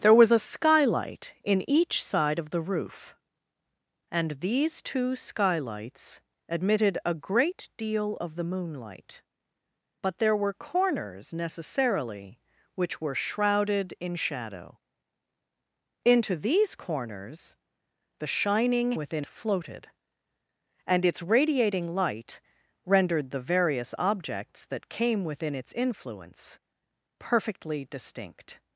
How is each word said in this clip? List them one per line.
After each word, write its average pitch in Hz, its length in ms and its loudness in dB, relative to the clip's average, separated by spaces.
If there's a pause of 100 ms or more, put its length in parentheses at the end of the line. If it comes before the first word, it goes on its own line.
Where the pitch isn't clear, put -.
There 220 140 10
was 233 160 10
a 233 80 8
skylight 285 1040 2
in 190 260 2
each 320 340 4
side 156 360 2
of 151 100 -8
the 170 120 0
roof, 160 540 -6 (920)
and 165 220 -2
these 220 500 -2
two 254 340 -2
skylights 135 1040 -4 (280)
admitted 196 560 2
a 175 80 2
great 226 640 -2
deal 214 400 -2
of 160 180 -6
the 170 80 -4
moonlight, 165 800 -6 (800)
but 185 160 -2
there 220 180 2
were 202 180 0
corners 170 840 -2
necessarily 160 1040 -2 (340)
which - 260 -2
were 147 140 -4
shrouded 202 840 0
in 175 160 -4
shadow. 107 640 -6 (1200)
Into 240 320 6
these 277 380 2
corners 120 840 -8 (640)
the - 160 -4
shining 240 600 2
within 156 320 -4
floated, - 640 -4 (1000)
and 180 200 2
its 175 160 0
radiating 208 720 2
light 135 480 -4 (420)
rendered 175 460 4
the 135 100 -2
various 147 580 0
objects 156 680 -4
that - 240 -8
came 226 340 0
within 151 320 -4
its 127 160 -10
influence 110 840 -6 (600)
perfectly 156 680 -2
distinct. - 720 -12 (160)